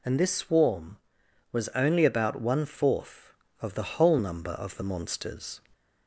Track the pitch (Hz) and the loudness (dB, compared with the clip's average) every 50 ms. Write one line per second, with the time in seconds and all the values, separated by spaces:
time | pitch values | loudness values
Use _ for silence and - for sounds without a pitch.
0 | _ 127 127 139 180 180 - - - - 165 165 156 123 101 87 80 82 104 _ | _ 0 2 2 2 0 0 -6 -2 2 4 4 4 4 2 -2 -8 -12 -16 _
1 | _ _ _ _ _ _ _ _ _ _ - 120 107 - - 127 131 147 170 175 | _ _ _ _ _ _ _ _ _ _ -4 -4 -4 -2 -2 0 2 2 4 4
2 | 160 135 113 117 110 107 - - 110 117 127 151 151 - - - 143 139 113 82 | 4 4 4 2 0 0 -2 -2 -2 0 0 0 -2 -4 -4 0 2 2 2 2
3 | - - - - - - _ _ _ _ _ _ - 104 - - 101 - - - | -2 -10 -20 -20 -20 -20 _ _ _ _ _ _ -8 -6 -6 -6 -6 -6 2 4
4 | 160 175 165 127 104 92 85 85 82 85 - - 101 95 - - 95 98 92 87 | 4 6 6 4 2 -2 -4 -6 -6 -8 -6 -6 -8 -8 -8 -6 -6 -4 -4 -4
5 | 85 82 - - - - - - - - - - _ _ _ _ _ _ _ _ | -4 -8 -8 -8 -8 -10 -10 -10 -12 -14 -14 -16 _ _ _ _ _ _ _ _
6 | _ | _